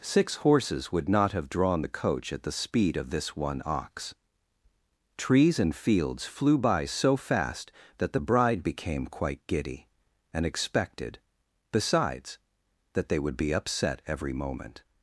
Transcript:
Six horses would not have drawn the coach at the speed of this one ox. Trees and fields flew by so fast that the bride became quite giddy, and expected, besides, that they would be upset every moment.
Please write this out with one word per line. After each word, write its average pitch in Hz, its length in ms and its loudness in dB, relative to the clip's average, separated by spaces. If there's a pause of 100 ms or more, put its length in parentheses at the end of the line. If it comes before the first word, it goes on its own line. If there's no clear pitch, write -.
Six - 340 0
horses 127 540 2
would 82 160 0
not 101 240 4
have 82 160 -4
drawn 90 360 2
the - 80 -4
coach 71 420 -2
at 71 120 -6
the 73 100 -6
speed 92 420 0
of 67 160 -4
this 78 240 -4
one 71 300 -4
ox. - 500 -6 (1000)
Trees 143 420 6
and 85 160 2
fields 73 500 0
flew 147 320 2
by 101 280 2
so 135 320 2
fast - 560 -4 (240)
that - 160 -2
the - 80 0
bride 117 420 2
became 76 440 -4
quite - 400 -6
giddy, 69 420 -4 (440)
and 82 120 0
expected, - 760 -4 (540)
besides, 107 680 0 (540)
that 90 160 0
they 82 100 2
would 71 160 -2
be 76 180 0
upset - 540 -2
every 69 260 -4
moment. 67 500 -8 (200)